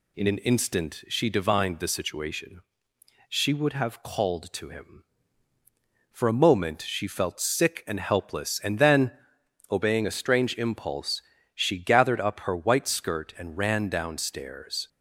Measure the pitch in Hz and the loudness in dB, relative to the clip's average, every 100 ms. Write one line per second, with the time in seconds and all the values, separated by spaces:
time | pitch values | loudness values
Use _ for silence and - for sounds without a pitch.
0 | _ - 101 104 120 120 - 101 78 - | _ 0 0 2 2 2 2 -2 -4 -10
1 | - - 117 101 92 101 95 82 87 - | -8 -4 0 0 2 2 0 -2 -4 -4
2 | - - 76 - - 90 _ _ _ _ | -6 -6 -8 -8 -12 -20 _ _ _ _
3 | _ _ _ - - 147 147 135 117 - | _ _ _ -2 0 0 -2 0 -4 -4
4 | - - 98 87 - - 71 73 69 78 | -8 0 0 0 -6 -14 -12 -14 -18 -20
5 | _ _ _ _ _ _ _ _ _ _ | _ _ _ _ _ _ _ _ _ _
6 | _ - 117 113 165 117 82 78 - - | _ 0 2 6 8 6 2 -6 -8 -6
7 | 101 - 90 - - - 165 - - 101 | -6 -2 -2 -2 -4 2 0 0 -8 -8
8 | 90 101 - 80 71 - 101 107 147 143 | 0 0 0 -8 -6 -6 -4 4 6 6
9 | 127 - _ _ _ _ _ 98 107 113 | 4 -2 _ _ _ _ _ -2 2 0
10 | 113 - - 127 127 - 117 104 - 71 | 0 -4 0 2 2 -2 -4 -4 -6 -8
11 | - - _ _ _ - - 92 90 120 | -6 -8 _ _ _ -6 -4 -4 4 6
12 | 131 113 101 - - 87 95 131 - - | 6 2 -2 -2 -4 -2 2 2 2 -4
13 | - 80 78 - 85 80 104 107 104 87 | -4 -6 -6 -12 -10 -2 0 0 0 -2
14 | 82 80 - - 67 67 - - - _ | -4 -6 -8 -8 -12 -14 -10 -10 -10 _